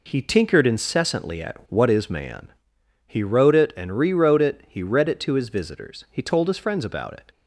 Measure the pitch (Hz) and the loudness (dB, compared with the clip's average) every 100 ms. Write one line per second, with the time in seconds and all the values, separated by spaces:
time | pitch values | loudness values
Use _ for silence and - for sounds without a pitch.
0 | - 139 - 220 226 175 127 110 - 170 | -6 -6 2 2 4 4 4 2 -2 -2
1 | 170 - - 82 80 - _ 95 120 107 | -2 -4 -6 -8 -10 -12 _ 2 4 2
2 | 104 80 67 57 - _ _ _ _ _ | 0 -8 -8 -14 -18 _ _ _ _ _
3 | _ 113 101 120 143 156 147 - 90 101 | _ -6 0 4 4 4 2 -2 -8 -2
4 | 170 180 156 151 143 - _ 101 92 127 | 0 2 4 4 2 -2 _ -8 -2 0
5 | 151 - - 135 117 101 80 71 - - | 0 -2 -2 -2 -2 -6 -6 -12 -16 -18
6 | - - - 165 170 185 220 202 113 71 | -12 -10 -2 0 0 -2 -4 -4 -4 -8
7 | 58 - _ _ | -10 -14 _ _